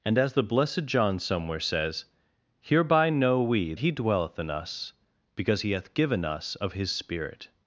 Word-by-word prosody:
And 110 +3 +1
as 130 +1 +3
the - - +3
blessed 135 - +1
John 110 -8 +2
somewhere 85 -3 -3
says, 80 0 -1 0.6
Hereby 160 0 +5
know 130 -4 +3
we 105 -9 0
He 160 +8 +1
dwelleth 105 - -1
in 80 -2 -5
us, - - -6 0.4
because 105 -2 0
He 105 -1 -1
hath 95 -1 -5
given 135 - +1
us 75 +2 -4
of 100 -2 -4
His 95 -2 -3
Spirit. 85 -4 -6
105 Hz, 170 wpm, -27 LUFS, 85-130 Hz, 0.6 s, Hereby